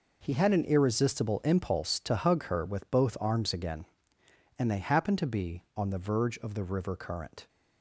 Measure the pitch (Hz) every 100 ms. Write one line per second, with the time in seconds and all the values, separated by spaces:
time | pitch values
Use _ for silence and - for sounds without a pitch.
0 | _ _ - 131 202 185 - 147 135 113
1 | 139 - 110 104 - 175 - 82 78 -
2 | - 110 170 175 - 87 85 98 - 131
3 | 131 - 107 113 107 87 85 80 80 _
4 | _ _ _ _ _ - 120 98 90 147
5 | - 196 147 110 87 87 _ - 98 95
6 | 95 107 120 113 113 104 92 95 90 90
7 | - 87 73 - - _ _ _